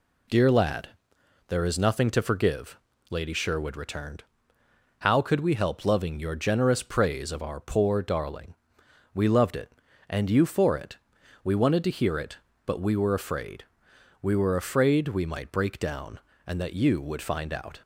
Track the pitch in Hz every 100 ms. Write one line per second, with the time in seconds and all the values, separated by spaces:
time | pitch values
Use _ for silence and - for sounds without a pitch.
0 | _ _ _ 117 131 120 80 64 - _
1 | _ _ _ _ _ 87 87 85 104 110
2 | 120 113 104 101 101 69 - - _ _
3 | _ 85 80 80 - 80 76 71 71 -
4 | 73 73 _ _ _ _ _ _ _ _
5 | 101 120 139 143 165 120 90 - 98 104
6 | 87 76 80 80 - 110 127 123 - -
7 | 95 67 76 76 76 71 - 107 101 101
8 | 98 87 73 73 - - _ _ _ _
9 | _ 95 107 113 113 - - _ _ _
10 | _ 104 101 117 160 - 185 73 - -
11 | _ _ _ - 92 101 127 170 180 -
12 | 104 76 62 - _ _ - - 95 104
13 | 101 98 - 71 53 50 - _ _ _
14 | _ _ 98 101 95 90 - 135 135 147
15 | 143 98 82 76 - 95 98 - 78 69
16 | 69 107 _ _ - 87 87 90 135 87
17 | 71 76 - 78 80 76 - -